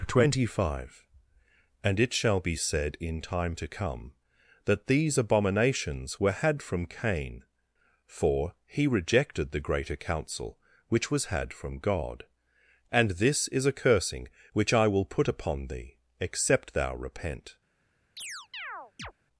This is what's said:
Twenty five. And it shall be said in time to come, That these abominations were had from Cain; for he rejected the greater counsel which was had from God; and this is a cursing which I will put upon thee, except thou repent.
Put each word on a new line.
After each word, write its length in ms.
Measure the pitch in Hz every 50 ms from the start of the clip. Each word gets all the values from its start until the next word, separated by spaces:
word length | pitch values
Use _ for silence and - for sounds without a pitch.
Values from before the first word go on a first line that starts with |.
| -
Twenty 540 | - - 127 120 147 135 131 123 104 - -
five. 440 | 98 80 71 65 64 - - - _ _ _ - _ _ _ _ _ _ _ _ _ _ _ _ -
And 160 | 104 98 98
it 140 | 120 127 -
shall 260 | - - 113 101 92
be 160 | - 87 80
said 400 | 76 - - - 76 73 73 - -
in 200 | 82 82 80 80
time 360 | - - 92 87 87 85 82
to 120 | - -
come, 460 | 76 - - 104 82 65 58 57 64 _ _ _ _ _ _ _ _ _ _ _
That 200 | - 104 104 _
these 320 | - 131 143 160 156 -
abominations 1000 | 135 120 104 110 107 101 95 95 110 117 135 131 - - 78 71 65 65 65 - -
were 120 | 98 98
had 300 | 95 - - 156 151 143
from 240 | - - 98 87 87
Cain; 580 | - - - - 113 95 78 69 62 58 60 _ _ _ _ _ _ _ _ _ _ _ _ _
for 480 | _ - - - 78 71 69 71 85 - _ _
he 180 | _ - - 147
rejected 640 | 143 123 101 82 - - 123 143 - - - 73 65
the 160 | - 76 71
greater 300 | - 76 71 69 - 76
counsel 640 | - - - 82 78 65 - - - 64 55 - _ _ _ _ _ _
which 220 | _ 113 117 - -
was 160 | 147 143 -
had 260 | - - 73 64 65
from 280 | - - - 67 67 67
God; 460 | - 101 101 85 65 60 58 - - _ _ _ _ _ _ _ _ _ _ _ _ _
and 200 | - 120 117 104
this 360 | 92 85 104 135 147 - -
is 180 | - - 135 131
a 60 | 139
cursing 560 | - - - 131 117 92 - - - 64 62 - _ _ - -
which 220 | _ 104 107 - 123
I 160 | 113 110 107
will 160 | 98 98 98
put 240 | - - - 143 127
upon 380 | 117 - - 87 73 69 69
thee, 300 | 64 65 64 62 67 _ _ _ _ _ _
except 540 | 92 87 - - - - 139 - - - _
thou 200 | - 67 65 64
repent. 600 | 62 64 65 _ - - 82 67 - _ - - _ _ _ _ _ _ _ _ _ _ _ _ 932 960 - - - 960 855 960 855 698 571 453 339 277 220 _ - - - - _ _ _ _